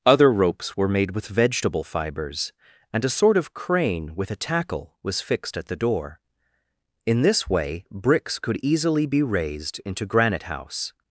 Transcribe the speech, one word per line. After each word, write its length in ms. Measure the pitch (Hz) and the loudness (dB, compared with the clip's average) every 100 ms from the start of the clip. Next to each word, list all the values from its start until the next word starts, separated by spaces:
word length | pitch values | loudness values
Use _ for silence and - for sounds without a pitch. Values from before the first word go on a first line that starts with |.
Other 280 | 127 139 143 | 6 8 8
ropes 420 | 104 90 - - | 6 2 2 -8
were 120 | - 98 | -2 2
made 240 | 98 98 | 2 0
with 160 | 98 - | -4 -4
vegetable 560 | 101 120 - 101 80 | 2 2 2 -2 -2
fibers, 680 | - 82 78 76 73 73 - _ _ _ _ | -4 -4 -4 -6 -8 -8 -10 _ _ _ _
and 140 | 113 | -4
a 40 | 131 | -2
sort 280 | - 214 196 | 4 4 4
of 160 | 151 | 0
crane 640 | - - 180 139 85 78 | -12 -2 0 0 -2 -6
with 160 | 80 98 | -6 -6
a 40 | |
tackle 600 | 104 - 170 170 73 - _ | -6 -4 -4 -4 -8 -8 _
was 180 | 98 95 | -6 -6
fixed 360 | - 127 - - | -4 -4 -4 -10
at 100 | - | -8
the 80 | |
door. 440 | 87 117 98 73 78 _ _ _ _ _ _ _ _ | -2 0 -2 -4 -16 _ _ _ _ _ _ _ _
In 160 | - 117 | 0 2
this 260 | 131 - - | 4 2 0
way 380 | 90 71 85 _ | -2 -2 -8 _
bricks 480 | 98 113 156 - - | -4 0 0 0 -8
could 200 | - 107 | -4 -2
easily 420 | 139 156 165 156 | 0 0 0 0
be 160 | 151 143 | 0 0
raised 580 | 143 98 78 76 78 - | 0 0 -2 -6 -10 -10
into 220 | 101 92 98 | -10 -8 0
Granite 360 | 110 113 90 | 2 2 0
House. 500 | - 71 67 - - _ _ | -6 -10 -10 -10 -12 _ _